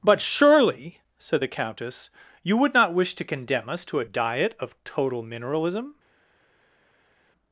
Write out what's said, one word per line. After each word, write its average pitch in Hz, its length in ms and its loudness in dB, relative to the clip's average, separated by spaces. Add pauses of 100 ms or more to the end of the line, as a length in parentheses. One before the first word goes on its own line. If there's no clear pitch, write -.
"But 208 180 6
surely," 240 800 4 (160)
said - 240 -2
the 131 100 -2
Countess, 120 640 -8 (320)
"you 196 140 0
would 277 160 2
not 208 220 2
wish 180 200 0
to 175 100 -8
condemn 123 440 -4
us 175 180 -6
to 151 120 -4
a 120 60 -2
diet 117 580 -2
of 123 140 -8 (100)
total 127 380 -4
mineralism?" 160 720 -6 (1600)